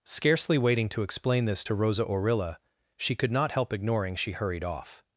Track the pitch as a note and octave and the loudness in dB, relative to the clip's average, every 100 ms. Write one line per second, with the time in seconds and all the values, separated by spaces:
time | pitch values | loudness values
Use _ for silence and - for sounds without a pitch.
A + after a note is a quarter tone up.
0 | - - D3+ D#3+ - D3+ A#2+ A#2 A2 - | -2 2 4 2 4 4 4 2 0 -2
1 | G2+ - B2+ B2 A2+ G2 - G#2 A2 G2 | -4 -2 0 2 2 0 -2 0 2 0
2 | - G2 G#2 A#2 F2 E2 _ _ _ _ | 0 0 0 0 -2 -8 _ _ _ _
3 | - A#2 B2 B2+ D3 - B2 G#2 G#2+ A2+ | -6 -2 0 0 0 -2 -2 -2 0 0
4 | F#2+ F#2 - F2+ G2+ F2 F2 D2+ - - | -2 -4 -6 -4 -4 -2 -4 -6 -10 -20
5 | _ | _